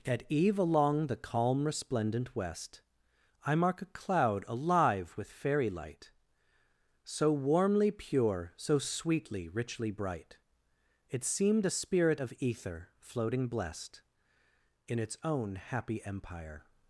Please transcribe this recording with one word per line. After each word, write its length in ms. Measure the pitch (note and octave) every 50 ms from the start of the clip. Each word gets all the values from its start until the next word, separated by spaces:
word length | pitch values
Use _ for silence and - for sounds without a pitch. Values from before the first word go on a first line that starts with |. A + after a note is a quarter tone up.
| _
"At 200 | C3 B2 A2+ - -
eve 280 | D#3 D3 F3 G#3 G#3
along 500 | G3+ F#3 E3 E3 D3+ D3 D3 D3 D3+ D#3+
the 100 | C#3 A#2
calm 480 | - - - - A#2 A#2 B2 C3 C#3 C#3+
resplendent 680 | D3+ D3 - - _ C3 A2+ G#2+ A2 G#2 A#2+ B2 B2 -
west 460 | A#2 F#2 E2+ D#2+ - - - - - _ _ _ _ _ _ _ _ _ _ _ _ -
I 100 | C#3+ D3+
mark 260 | E3 F3 F3+ F3 -
a 40 | F#3+
cloud 580 | - _ - - - F#3+ E3+ C3+ A2+ G#2 G2 -
alive 720 | - A#2 A#2+ D3 E3+ F3+ F3 D#3 B2+ G#2+ F#2+ F2+ - -
with 120 | - G2+ -
fairy 400 | - - - C#3+ C#3+ D3 B2+ G#2
light, 440 | F2+ E2 D2+ D#2 D2 _ - - _ _ _ _ _ _ _ _ _ _ _ _ _ _ _ _ _ _ _
So 300 | - - - D#3 D3+ D3+
warmly 580 | C#3+ C3+ C#3 D#3 F3 F#3+ G3+ G3+ G#3 G#3 G#3+
pure, 640 | G#3 - - - - C3+ A#2 G#2+ G2 F2+ E2+ F2 _
so 240 | - - - D3+ C#3
sweetly, 720 | - - - - - E3 E3 D#3 - - A2 F#2+ E2+ E2
richly 420 | F2 A2+ A#2+ - - - A2+ A2
bright, 460 | G2 F2+ G2+ F#2+ F2+ D#2+ - _ - _ _ _ _ _ _ _ _ _ _ _ _ _ _ _
It 160 | - B2+ -
seemed 400 | - - - G3 G3+ G#3+ A3 F#3+
a 60 | F3
spirit 500 | - - - _ G3+ F3+ E3+ D#3+ D#3 C#3
of 160 | C3+ B2 - -
ether, 500 | C#3 B2 A2+ - - F#2+ E2+ E2 F2 _ _ _
floating 500 | - - - A#2+ A2+ A2 B2 B2+ C3 A#2+
blest, 540 | A#2+ A2+ F#2 E2 D#2+ - - - - - _ _ _ _ _ _ _ _ _ _ _ _ _ _ _ _ _
In 120 | - A#2+ A#2
its 180 | A2 A2 - _ -
own 320 | D#3+ D#3 C3+ A2+ G2+ F#2+
happy 480 | F#2 - - C3+ A#2+ - - A2 G2 -
empire! 640 | G2+ G2 G2 - - F2 E2+ D#2+ D#2 D2+ D2 - _ _ _ _